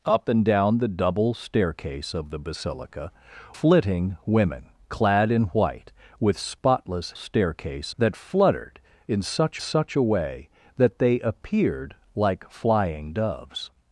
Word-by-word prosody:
Up 110 - +2
and 115 -3 +4
down 105 +1 +4
the 125 - +1
double 95 +4 0
staircase 70 -6 -3
of 75 -3 -6
the 80 - -7
basilica 75 - -9 0.4
flitting 95 - +3
women, 95 - +2 0.2
clad 105 0 +3
in 115 -1 +4
white, - - -1 0.3
with - - +2
spotless 90 -10 -1
staircase 70 +1 -3
that - - +2
fluttered - - +1 0.3
in 100 -2 -1
such 160 - -1
such 155 -2 -1
a 135 - +5
way 110 -3 -1 0.3
that 125 -2 +3
they 125 -1 +4
appeared 115 - -2 0.2
like 100 -3 -1
flying 90 -10 0
doves. 110 +3 -5
105 Hz, 130 wpm, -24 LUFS, 90-120 Hz, 0.4 s, a